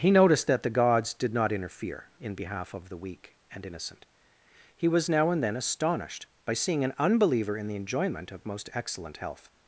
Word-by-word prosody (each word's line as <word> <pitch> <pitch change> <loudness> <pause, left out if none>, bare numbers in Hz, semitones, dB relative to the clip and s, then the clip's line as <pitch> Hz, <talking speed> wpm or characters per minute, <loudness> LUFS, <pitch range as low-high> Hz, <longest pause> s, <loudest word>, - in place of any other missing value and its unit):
He 180 - +5
noticed 190 -6 +8
that 130 -4 +3
the 125 - -1
gods 115 -1 +4
did 120 0 -2
not 110 -2 +1
interfere 95 -5 -6
in 100 - -7
behalf 95 -1 -8
of 90 -2 -11
the 90 - -11
weak 90 -2 -13 0.2
and 95 - -13
innocent. 85 -3 -10 0.7
He 170 - +1
was 170 0 +2
now 155 0 +4
and 175 -3 0
then 110 +1 -1
astonished 155 +7 -2 0.2
by 115 - -1
seeing 140 +4 +1
an 130 - -2
unbeliever 140 - +3
in 105 -1 -6
the 105 - -5
enjoyment 100 -1 -3
of - - -15
most 105 -1 -8
excellent 90 -10 -6
health. - - -10
115 Hz, 200 wpm, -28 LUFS, 100-155 Hz, 0.7 s, noticed